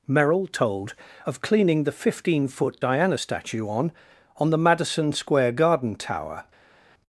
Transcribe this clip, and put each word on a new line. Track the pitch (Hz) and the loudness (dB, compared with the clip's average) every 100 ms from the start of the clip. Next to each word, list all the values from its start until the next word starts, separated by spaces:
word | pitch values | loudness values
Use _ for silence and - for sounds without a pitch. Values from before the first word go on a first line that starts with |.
| - | 2
Merrill | 139 147 180 190 | 2 4 2 -2
told | - 120 98 101 - - - | -2 0 0 -8 -14 -20 -10
of | - 131 | -10 -8
cleaning | - 220 185 156 | 0 4 4 2
the | 147 | 0
fifteen | - 226 - - 156 135 | -2 -4 -2 -2 0 -2
foot | - 131 - | -2 -4 -2
Diana | 127 131 185 | -2 2 2
statue | 135 - 87 - 113 107 | 0 -4 -8 -6 -6 -4
on | 107 165 - _ _ _ - | -2 -4 -6 _ _ _ -4
on | 151 | 0
the | 160 | 2
Madison | 170 170 151 - 151 | 4 2 0 -2 -2
Square | 147 - 143 123 | -4 0 2 2
Garden | 120 160 156 123 98 | 2 2 2 -2 -6
tower. | - 85 78 78 - _ _ _ _ _ | -6 -8 -8 -12 -16 _ _ _ _ _